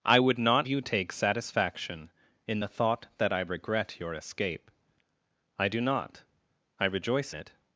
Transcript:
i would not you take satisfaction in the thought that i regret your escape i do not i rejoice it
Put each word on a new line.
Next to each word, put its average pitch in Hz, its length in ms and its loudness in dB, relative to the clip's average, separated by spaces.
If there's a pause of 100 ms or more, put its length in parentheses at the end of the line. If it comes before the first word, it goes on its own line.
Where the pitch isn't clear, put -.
i 123 160 8
would 127 180 4
not 120 300 4
you 139 140 -2
take 98 300 -2
satisfaction 98 1000 -2 (360)
in 107 140 -4
the 104 80 -4
thought 117 380 -2 (120)
that 101 140 0
i 92 80 0
regret 92 600 -4
your 85 140 -6
escape 80 560 -6 (880)
i 98 100 0
do 113 120 -2
not 127 440 -2 (560)
i 98 60 2
rejoice 113 480 -2
it 78 180 -14 (240)